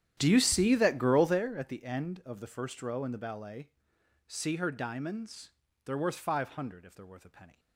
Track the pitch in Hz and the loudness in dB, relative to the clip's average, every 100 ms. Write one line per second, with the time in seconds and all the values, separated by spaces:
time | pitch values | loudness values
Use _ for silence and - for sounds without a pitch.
0 | _ _ 143 233 - - 208 247 208 135 | _ _ 6 6 6 4 4 6 4 4
1 | 123 135 165 180 240 196 131 123 127 127 | 4 6 6 2 0 -6 -8 -8 -6 -6
2 | 165 180 131 110 113 - 127 - 123 123 | -6 -8 -12 -12 -10 -8 -8 -6 -6 -4
3 | 135 117 113 107 104 110 147 _ _ _ | -4 -6 -8 -8 -10 -14 -16 _ _ _
4 | _ _ _ - 156 160 175 127 120 123 | _ _ _ -6 -4 -2 -4 -4 -6 -4
5 | 151 214 220 - - _ _ _ - 135 | -6 -8 -10 -16 -20 _ _ _ -8 -2
6 | 170 - - 147 131 - 131 90 87 - | -2 -2 -2 -2 -2 -6 -10 -10 -20 -20
7 | 95 92 90 - 90 _ _ | -18 -18 -20 -20 -20 _ _